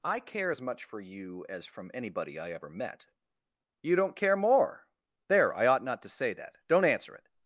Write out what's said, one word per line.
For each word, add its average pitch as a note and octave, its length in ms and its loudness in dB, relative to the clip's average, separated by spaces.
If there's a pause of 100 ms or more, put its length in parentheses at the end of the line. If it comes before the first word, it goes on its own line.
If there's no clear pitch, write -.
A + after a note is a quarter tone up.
"I G3 160 -2
care F#3+ 320 -4
as C#3 120 -4
much B2+ 240 -8
for G#2+ 160 -12
you F#2 480 -10
as F2+ 180 -8
from F#2 260 -14
anybody E2 460 -8
I E2+ 120 -8
ever D#2+ 180 -10
met." F#2 400 -10 (720)
"You E3+ 140 2
don't F#3+ 200 0
care G3 200 2
more! A3+ 520 2 (400)
There, F3+ 260 4
I G#2 120 2
ought C3 160 6
not B2 200 -4
to G2+ 60 -16
say A2+ 260 -2
that. - 240 -14 (100)
Don't F#3 160 6
answer C3+ 300 0
it!" - 140 -20 (160)